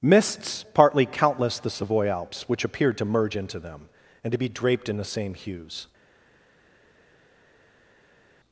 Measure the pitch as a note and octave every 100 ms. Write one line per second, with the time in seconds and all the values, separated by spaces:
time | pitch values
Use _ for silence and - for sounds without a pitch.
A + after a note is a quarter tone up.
0 | C3+ G3+ - - - - - - D3 C#3+
1 | C3 - D3+ C3 A#2+ - A2+ - G2+ A2
2 | G2+ F2+ F2 - - A#2+ - - C#3+ G#2+
3 | G#2 A2+ G#2+ G#2 F#2+ F#2+ E2 D2+ D#2 _
4 | _ _ A#2 A#2 B2+ - B2 B2 A#2+ G#2
5 | G2 A2+ G2+ F2+ - F2+ D#2+ - - _
6 | _ _ _ _ _ _ _ _ _ _
7 | _ _ _ _ _ _ _ _ _ _
8 | _ _ _ _ _